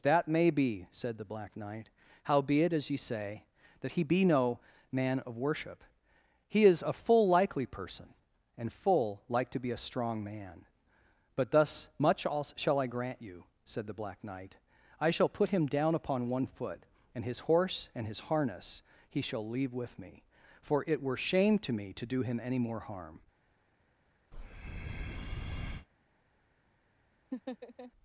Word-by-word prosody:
That 160 +4 +5
may 165 +2 +5
be, 125 - 0
said 120 -2 -6
the 110 - -10
Black 105 -2 -11
Knight; 105 +1 -11 0.3
howbeit 145 +4 +4
as 150 -4 0
ye 140 - -1
say 105 -5 -5 0.4
that 130 - -6
he 175 - +1
be 180 +3 +4
no 125 -8 +4 0.3
man 130 0 +1
of 125 -2 -11
worship, 145 +5 -3 0.6
he 210 0 +5
is 180 -5 +9
a - - -1
full 230 -3 +5
likely 175 -6 +4
person, - - -11 0.4
and 115 -1 -6
full 110 - +1
like 120 +1 0
to 135 - -3
be 125 -1 -4
a 120 - -4
strong 115 -3 -3
man: 100 -4 -12 0.7
but 130 - -1
thus 155 -1 +4
much - - +3
also 145 0 -2
shall 150 -4 +2
I 135 - 0
grant 125 +1 -6
you, 90 -6 -15 0.2
said - - -7
the - - -8
Black - - -10
Knight; 95 0 -12 0.4
I 155 - +4
shall 165 - +4
put 205 -2 +1
him 190 -6 +3
down 145 +4 +2
upon 130 -6 -2
one 130 +1 0
foot, - - -9 0.3
and - - -6
his 125 0 -4
horse 175 +2 +2
and 120 - -5
his 105 -2 -6
harness 150 -8 -2 0.3
he - - -2
shall 110 - -4
leave 125 +3 -3
with 125 -1 -7
me, - - -17 0.4
for 145 -2 +1
it 155 -2 +1
were 130 -2 -2
shame 200 +3 +5
to 130 - -3
me 100 -4 -6
to 120 - -8
do 130 +2 -1
him 125 -2 -2
any 125 +2 -3
more 115 -3 -2
harm. 90 -7 -13
130 Hz, 160 wpm, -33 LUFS, 115-155 Hz, 0.7 s, is